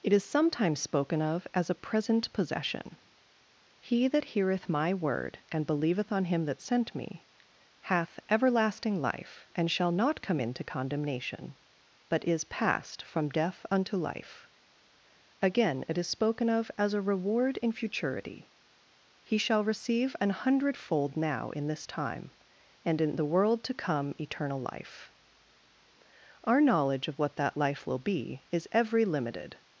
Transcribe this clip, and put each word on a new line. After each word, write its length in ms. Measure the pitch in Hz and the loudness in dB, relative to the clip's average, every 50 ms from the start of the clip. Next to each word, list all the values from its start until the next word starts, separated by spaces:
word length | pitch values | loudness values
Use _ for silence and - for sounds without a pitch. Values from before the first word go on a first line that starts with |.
| - | 4
It 100 | 196 196 | 4 4
is 100 | 202 - | 4 4
sometimes 560 | - - 285 320 339 - - 220 170 151 - | 2 2 4 4 4 2 2 2 2 2 0
spoken 420 | - - - 143 143 - 165 151 | -2 0 0 0 0 2 0 0
of 260 | 156 156 160 180 - - - | 2 0 0 -2 -4 -2 0
as 160 | 185 170 - | 0 0 0
a 60 | 175 | -2
present 580 | _ - - - 220 214 - 226 226 226 - - | _ -4 -2 -2 0 2 2 2 2 0 0 -2
possession: 640 | - 180 - - - 143 - - - - - 160 - _ _ _ _ _ _ _ _ _ _ _ _ _ _ _ _ | -2 0 0 -2 -4 -4 -4 -6 -6 -10 -14 -16 -18 _ _ _ _ _ _ _ _ _ _ _ _ _ _ _ _
"He 280 | - - 240 240 247 | -2 0 2 2 4
that 260 | 262 294 302 294 - - | 4 2 0 0 0 0
heareth 340 | 208 190 190 190 185 - | 0 2 2 0 0 0
my 280 | - 160 147 156 170 196 | 0 0 2 2 0 0
word, 420 | 185 165 147 120 65 64 - - - _ _ | 0 0 0 0 0 -2 -6 -8 -12 _ _
and 160 | - 156 151 | -2 -2 0
believeth 440 | - 156 147 156 165 175 196 214 - | 0 0 2 2 2 2 0 0 0
on 140 | 214 190 190 | 0 0 2
him 200 | 170 180 165 160 | 2 2 0 2
that 140 | 147 135 - | 0 -2 -4
sent 360 | - - 247 247 233 - - | -2 0 0 0 0 0 -4
me, 320 | 131 - - - - _ _ _ _ - _ _ _ _ _ _ _ | -8 -8 -8 -12 -16 _ _ _ _ -20 _ _ _ _ _ _ _
hath 380 | - - 190 175 165 - - - _ | -4 -2 0 0 0 -2 -8 -20 _
everlasting 720 | - 214 220 247 262 240 226 220 214 202 - - 220 208 175 | 0 2 4 4 4 4 4 2 2 0 -2 -2 -2 0 0
life, 460 | 139 117 - - - - - - - _ _ | 0 -2 -2 -4 -8 -14 -18 -20 -20 _ _
and 160 | - 170 165 | 0 0 0
shall 220 | - - 175 175 | 2 2 2 2
not 320 | 170 180 226 285 311 - - | 2 2 2 0 -2 -4 -2
come 160 | - 175 147 | -2 0 0
into 240 | 120 117 127 - - | 0 -2 -4 -6 -8
condemnation; 880 | - - 139 131 131 147 147 147 147 135 123 - - - - - - 139 _ _ _ _ _ _ _ _ _ _ _ | -6 -4 -4 -4 -2 -2 -2 -2 -2 -2 -4 -6 -8 -10 -10 -12 -14 -14 _ _ _ _ _ _ _ _ _ _ _
but 160 | - 160 - | -2 0 2
is 180 | - 165 160 - | 2 0 0 -2
passed 580 | _ - - 233 185 - - - - - - - | _ -4 -2 0 0 0 0 -4 -10 -16 -16 -18
from 260 | - - 165 151 147 | -6 -2 -2 -2 0
death 340 | - 160 156 185 180 - - - | 0 0 0 0 -2 -8 -4 0
unto 260 | 196 190 190 - 214 | 0 0 0 0 -2
life." 540 | 185 156 - - - - - - - - - _ _ _ _ _ _ _ _ _ _ _ _ _ _ _ _ _ _ | -2 -2 -4 -4 -8 -12 -14 -20 -20 -20 -20 _ _ _ _ _ _ _ _ _ _ _ _ _ _ _ _ _ _
Again 460 | - 190 185 240 226 175 131 131 - | 0 2 4 4 2 2 2 -2 -2
it 120 | - 156 175 | -2 -2 -2
is 80 | 170 | -2
spoken 420 | - - _ 220 220 226 - 240 226 | -4 -2 _ 2 0 2 2 2 2
of 220 | 226 226 226 - - - | 2 0 0 -2 -2 -2
as 160 | 208 208 208 | 0 0 0
a 60 | 208 | 0
reward 560 | 196 196 202 190 180 202 220 240 254 269 262 | 0 0 0 0 0 0 0 2 2 0 0
in 140 | - - 226 | 0 -2 -2
futurity: 760 | 220 - 233 208 - - - 135 131 98 - - - - - _ _ _ _ _ _ _ _ _ _ _ _ _ _ _ _ | 0 0 -4 -4 -4 -2 -2 -2 -2 -4 -6 -8 -12 -12 -16 _ _ _ _ _ _ _ _ _ _ _ _ _ _ _ _
"He 140 | - 214 | -2 -2
shall 260 | 214 - - 226 214 208 | 0 0 2 0 2 2
receive 520 | 214 214 - - - 233 233 254 262 - - | 0 -2 -2 -2 0 2 2 2 0 0 0
an 120 | 202 202 | 0 0
hundredfold 840 | 190 - - 262 269 269 277 285 269 - - - 165 147 139 143 143 | 0 0 2 2 2 4 2 0 -2 -4 -4 0 0 2 2 0 0
now 360 | 156 160 156 139 113 117 - | -2 0 0 0 -2 -4 -6
in 160 | - 147 143 | -4 -4 -2
this 180 | 147 156 - - | -2 -4 -4 -8
time... 460 | - - - 147 113 85 - - - - _ _ _ _ _ - _ _ _ _ | -10 -6 -4 -4 -4 -6 -8 -10 -14 -18 _ _ _ _ _ -20 _ _ _ _
and 180 | 165 165 156 | -2 2 2
in 160 | 160 151 - | 2 0 0
the 120 | - 151 147 | -2 -2 2
world 340 | 160 180 202 214 233 226 - | 2 2 4 4 2 0 -2
to 100 | - 254 | -6 -6
come 400 | - - - 160 143 143 143 143 - | -6 -2 -2 0 0 0 -4 -4 -6
eternal 400 | 151 - - - 151 139 139 135 | -8 -10 -6 -4 -4 -2 -2 -4
life." 540 | 123 - - - - - - - - - _ _ _ _ _ _ _ _ _ _ _ _ _ _ _ _ _ _ - - - - - - - - - | -4 -6 -8 -8 -12 -14 -16 -18 -20 -20 _ _ _ _ _ _ _ _ _ _ _ _ _ _ _ _ _ _ -20 -20 -20 -20 -20 -20 -20 -8 0
Our 160 | 226 233 285 | 2 4 6
knowledge 480 | 302 269 202 160 139 135 135 127 - | 6 6 6 6 4 2 2 0 -2
of 120 | - 139 - | -4 0 0
what 160 | 151 143 - | 0 0 2
that 200 | - 147 - - | 0 0 0 2
life 300 | 147 147 139 143 - - | 2 2 2 0 -2 -4
will 140 | - 131 131 | -4 -4 -2
be 420 | 131 202 196 151 113 - 127 131 _ _ | 0 0 -2 0 -2 -6 -8 -12 _ _
is 180 | - 170 - - | -2 -2 -2 0
every 340 | - 226 240 220 226 226 226 | 0 0 2 4 2 2 2
limited. 540 | 196 156 143 120 117 - 87 76 - - - _ _ _ _ | 4 2 0 -2 -2 -4 -8 -10 -10 -14 -20 _ _ _ _